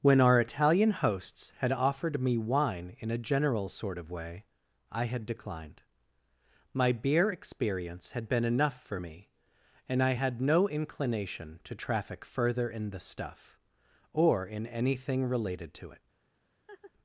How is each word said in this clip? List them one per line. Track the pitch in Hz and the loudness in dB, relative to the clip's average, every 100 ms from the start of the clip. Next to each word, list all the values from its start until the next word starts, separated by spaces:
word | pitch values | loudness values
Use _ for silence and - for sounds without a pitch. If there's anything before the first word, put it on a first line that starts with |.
When | 139 135 | 8 8
our | 127 123 | 8 6
Italian | 117 - 151 175 220 | 4 2 4 6 4
hosts | 190 127 98 - - - - | 4 0 0 -6 -8 -12 -4
had | 123 | -2
offered | 123 135 139 165 143 | 2 0 0 -4 0
me | 127 | 0
wine | 120 110 135 139 92 90 104 | 0 2 2 2 -2 -8 -8
in | 113 | -4
a | 120 | -4
general | 117 139 147 113 98 | 0 2 2 2 -2
sort | - 104 87 | -4 -4 -6
of | 80 | -6
way, | 87 82 90 - _ _ _ _ | -8 -8 -10 -16 _ _ _ _
I | 113 | -4
had | 117 120 110 | -2 -4 -6
declined. | 117 107 82 78 - _ _ _ _ _ _ _ _ _ | -8 -6 -8 -10 -16 _ _ _ _ _ _ _ _ _
My | 131 127 | 0 2
beer | 117 135 156 208 | 2 2 4 2
experience | 185 - - 110 95 87 87 - | -2 -10 -2 -2 -2 -4 -8 -8
had | 123 113 | -8 -2
been | 120 | 0
enough | 117 120 147 - | 2 2 0 -2
for | - 95 | -8 -8
me, | 85 80 - _ _ _ _ _ - | -8 -12 -20 _ _ _ _ _ -4
and | 131 | 0
I | 131 | 0
had | 123 135 120 | 0 -2 -2
no | 135 165 196 | 2 4 2
inclination | 151 151 - 135 110 98 - 78 82 | -2 -6 -4 -2 -2 -4 -8 -12 -14
to | - | -12
traffic | 107 - 113 - 107 - | -10 -2 -2 -4 -12 -8
further | - 120 117 120 | 0 0 0 -4
in | 110 107 | -4 -6
the | 95 | -6
stuff, | - - 82 - - _ _ _ _ _ _ | -10 -8 -10 -10 -20 _ _ _ _ _ _
or | 151 170 104 95 | 2 4 4 -2
in | 107 110 | -6 -6
anything | 117 127 131 - 131 | 0 0 0 -2 -2
related | 127 123 104 87 80 - | 0 -2 -2 -6 -10 -12
to | 82 | -16
it. | 80 _ _ _ _ _ _ - 403 403 _ | -16 _ _ _ _ _ _ -20 -20 -20 _